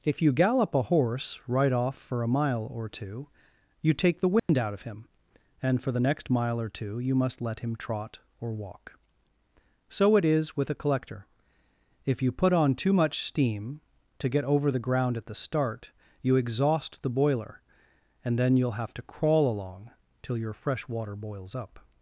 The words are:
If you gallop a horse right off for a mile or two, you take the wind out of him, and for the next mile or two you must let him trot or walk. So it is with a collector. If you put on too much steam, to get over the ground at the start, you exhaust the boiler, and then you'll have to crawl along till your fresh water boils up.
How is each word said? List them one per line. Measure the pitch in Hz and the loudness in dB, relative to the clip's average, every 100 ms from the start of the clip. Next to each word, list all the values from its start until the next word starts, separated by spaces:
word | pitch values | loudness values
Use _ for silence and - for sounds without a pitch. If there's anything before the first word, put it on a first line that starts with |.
If | 156 - | -2 2
you | 156 | 2
gallop | 127 190 262 208 | 4 2 4 2
a | 135 | 0
horse | 117 170 120 127 - - - | 2 2 2 -2 -8 -10 -4
right | 123 139 | 2 2
off | 123 123 | 2 0
for | 131 - 123 | -6 -8 -4
a | 117 | 0
mile | 131 147 120 110 | 2 0 -2 -6
or | 117 110 | -8 -10
two, | - 98 110 147 _ _ _ _ _ | -10 -10 -12 -14 _ _ _ _ _
you | 156 | 0
take | 143 180 170 | 2 2 2
the | 185 | 2
wind | 208 - 135 | 2 2 0
out | 107 | 0
of | 101 | -6
him, | 117 107 113 _ _ _ _ _ | -12 -14 -18 _ _ _ _ _
and | 131 127 | 0 0
for | - | 0
the | 123 | 0
next | 127 151 - | 0 0 0
mile | 123 120 117 | 0 2 -2
or | 113 | -6
two | - 104 113 | -8 -8 -4
you | 127 | 0
must | 131 127 - | 2 0 -2
let | 120 110 | -6 -4
him | 120 | -6
trot | 113 - 110 110 - _ _ | -6 -6 -6 -6 -16 _ _
or | 120 | -8
walk. | 107 98 - - _ _ _ _ _ _ _ _ _ _ | -6 -10 -14 -20 _ _ _ _ _ _ _ _ _ _
So | - 202 | 2 6
it | 214 | 6
is | 160 156 156 | 4 2 0
with | - 135 | -4 -4
a | |
collector. | 143 147 135 - 98 - _ _ _ _ _ _ _ | -2 0 0 -4 -16 -16 _ _ _ _ _ _ _
If | - 127 | -4 0
you | 131 | 0
put | 123 185 | 2 2
on | 175 147 | 4 2
too | 131 190 | 2 2
much | 196 156 - | 2 2 0
steam, | - - 127 104 107 151 _ _ _ _ | -4 0 0 0 -8 -12 _ _ _ _
to | 131 | -2
get | 139 | -2
over | 135 147 143 | 2 2 2
the | 127 | -2
ground | 120 127 127 117 | 0 0 0 -2
at | - | -6
the | |
start, | 104 - 156 127 117 - _ _ _ | -12 -4 -2 -2 -4 -16 _ _ _
you | 127 131 | 2 2
exhaust | 120 113 143 156 - - | 2 0 2 0 -4 -8
the | 135 | -4
boiler, | 123 147 127 107 - _ _ _ _ _ _ | 2 2 2 -4 -16 _ _ _ _ _ _
and | 123 120 | -2 2
then | 127 127 | 4 4
you'll | 123 | 4
have | 107 113 | -2 -8
to | - | -10
crawl | - - 156 156 139 | -14 -2 2 4 4
along | 104 95 92 113 _ _ _ | 0 -8 -14 -20 _ _ _
till | - 117 | -6 -4
your | 113 | -4
fresh | 107 - 127 - | -6 -4 -4 -4
water | 113 104 101 | -8 -8 -10
boils | 107 101 92 131 | -10 -12 -10 -12
up. | 110 - _ _ | -12 -18 _ _